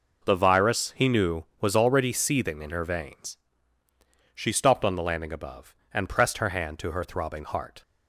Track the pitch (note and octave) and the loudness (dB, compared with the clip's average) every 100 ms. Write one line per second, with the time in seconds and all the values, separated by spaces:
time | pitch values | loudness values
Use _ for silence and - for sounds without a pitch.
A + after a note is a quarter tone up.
0 | _ _ - F#2 F#2 F#2 G#2+ A#2 - - | _ _ 0 4 6 6 4 2 -6 0
1 | C3 A#2 F2+ E2 - _ G#2+ G#2 A#2+ C3+ | 2 2 2 -2 -8 _ 0 4 4 2
2 | B2+ - - C#3+ G2+ D2+ D2+ E2+ E2+ F2 | 0 -2 0 0 -2 -6 -8 -6 -4 -4
3 | D2+ - - - _ _ _ _ _ _ | -6 -14 -16 -16 _ _ _ _ _ _
4 | _ _ _ - A#2+ G2+ C#3 B2 G#2 F2+ | _ _ _ -6 -4 2 4 4 2 0
5 | E2+ E2 D#2 D#2 D2 B1+ - _ _ A2 | -2 -4 -6 -10 -10 -14 -20 _ _ -6
6 | F#2+ - B2 - G#2+ F2+ D#2 D#2 F2+ E2 | -2 0 0 0 -2 -2 -6 -6 -6 -6
7 | E2+ F2+ D#2+ D#2 D2+ E2+ - - _ _ | -6 -6 -6 -8 -8 -8 -8 -18 _ _